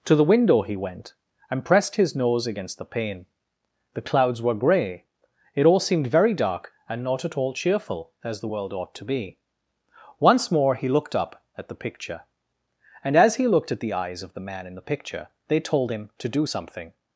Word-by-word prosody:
To 160 - +6
the 150 - +6
window 220 +8 +6
he 105 - -6
went, 95 -2 -9 0.4
and 130 0 -4
pressed 190 +4 +4
his 195 -8 +2
nose 120 -2 0
against 100 -5 -7
the - - -11
pane. 105 -6 -6 0.7
The - - -7
clouds 125 -3 +1
were 120 0 +1
grey. 100 - +1 0.5
It 140 +1 +2
all 175 +4 +8
seemed 175 -7 0
very 195 - +4
dark 90 - -3 0.2
and 115 +2 -6
not 130 0 -2
at 165 -3 -6
all 130 -1 -1
cheerful 180 - -2
as 110 -3 -7
the 115 - -6
world 105 -3 -6
ought 90 - -8
to - - -13
be. 125 -10 -5 0.8
Once 235 -3 +5
more 135 -5 +3
he 130 - -4
looked 150 +3 0
up - - -3
at - - -13
the - - -10
picture. - - -9 0.8
And 140 +3 0
as 225 +4 +8
he 260 - +1
looked 175 - +2
at - - -4
the 110 -4 -4
eyes 90 -1 -5
of 90 - -15
the 95 - -11
man 95 -2 -10
in 90 - -15
the 95 - -14
picture, 145 +6 -7 0.2
they 155 +1 +2
told 135 -6 -1
him 105 -2 -7
to 125 - -5
do 150 +5 0
something. 85 - -8
130 Hz, 205 wpm, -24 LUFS, 100-155 Hz, 0.8 s, all